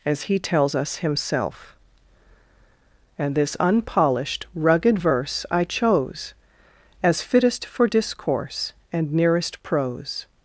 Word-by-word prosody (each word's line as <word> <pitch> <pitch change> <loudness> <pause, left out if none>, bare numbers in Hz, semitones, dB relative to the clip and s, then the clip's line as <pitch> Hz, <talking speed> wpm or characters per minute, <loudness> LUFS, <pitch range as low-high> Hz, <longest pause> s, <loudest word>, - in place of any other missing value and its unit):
As 150 0 -1
he 195 -1 0
tells 145 -5 +1
us 140 +1 -2
himself: 150 -4 -3 1.4
And 140 0 -2
this 145 -1 +1
unpolished 160 - +1
rugged 165 +7 +4
verse 145 -7 0
I 175 0 +2
chose 185 - 0 0.7
As 170 -3 +3
fittest 245 -1 +3
for 240 -2 +1
discourse, 220 0 -2 0.2
and 160 -3 -2
nearest 170 +1 +1
prose. 135 -6 -4
165 Hz, 110 wpm, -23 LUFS, 145-190 Hz, 1.4 s, rugged